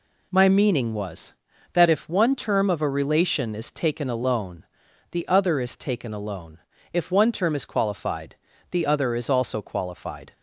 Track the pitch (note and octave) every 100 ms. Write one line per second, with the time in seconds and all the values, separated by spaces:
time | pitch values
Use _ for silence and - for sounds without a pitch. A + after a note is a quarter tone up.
0 | _ _ _ F#3 F#3+ G3 G#3 D#3+ A#2 G#2+
1 | F#2 E2+ - _ _ _ _ F3 E3+ D#3
2 | - F3+ A#3 C4+ - G3 G3 D#3+ D3+ C#3
3 | C#3 D#3 F3 - A#2 G#2+ - - E3 -
4 | C3+ A#2 B2+ A#2+ F#2 E2+ - _ _ _
5 | _ F3 - F#3+ F3+ D3+ B2 - - B2
6 | A#2+ G#2+ G#2 G2 E2 D#2+ _ _ _ E3+
7 | - F#3 A3+ - F3 D3 - C3 G#2+ G2+
8 | G#2 E2 D#2+ - _ _ _ F3+ D3 D3
9 | B2+ A#2 A#2+ B2+ B2+ A2 - G#2 F#2 F2
10 | F2+ D2+ C#2 _